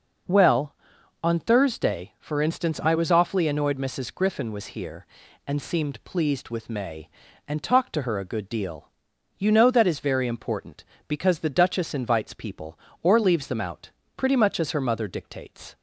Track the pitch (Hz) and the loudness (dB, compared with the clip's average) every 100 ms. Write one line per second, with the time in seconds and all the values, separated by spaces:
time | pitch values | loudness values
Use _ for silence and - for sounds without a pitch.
0 | _ _ - 196 170 123 147 _ _ _ | _ _ 0 6 6 4 -2 _ _ _
1 | _ _ 170 170 - 180 269 - 117 87 | _ _ 0 0 4 4 4 0 -2 -2
2 | 92 _ - 147 156 170 165 151 156 165 | -10 _ -6 0 0 0 -4 0 0 0
3 | 165 170 175 190 156 147 147 135 135 - | 4 4 4 0 0 0 0 -2 -4 -4
4 | 127 - 190 - 117 104 - 113 85 85 | -8 -2 -2 -2 -6 -6 -8 -8 -8 -8
5 | - - - _ - 143 - 170 147 135 | -16 -20 -20 _ -6 -6 -2 -4 -4 -6
6 | - 180 151 139 - 117 - 107 92 80 | -8 -2 -2 -2 -4 -8 -6 -6 -6 -10
7 | 78 _ - _ - 151 - 254 254 151 | -14 _ -20 _ -6 -6 2 0 2 -6
8 | 123 104 92 110 98 117 92 78 _ _ | -2 -4 -4 -6 -4 -4 -4 -8 _ _
9 | _ _ _ _ 208 214 247 247 196 151 | _ _ _ _ 2 6 6 4 2 0
10 | 143 131 123 117 - 104 117 - _ _ | 0 0 0 -4 -4 -6 -6 -20 _ _
11 | _ 151 185 170 156 139 175 - 165 139 | _ 0 0 0 0 2 2 0 -4 -4
12 | 120 117 - - 110 - 80 - - _ | 0 0 -2 -10 -10 -8 -12 -14 -20 _
13 | 170 226 208 165 - 113 92 78 - _ | 2 4 4 2 0 -4 -4 -8 -16 _
14 | _ - 254 269 208 - 156 151 131 113 | _ -4 0 2 2 0 -4 -2 -2 -2
15 | 104 95 _ - 76 - - - | -4 -6 _ -14 -14 -18 -20 -20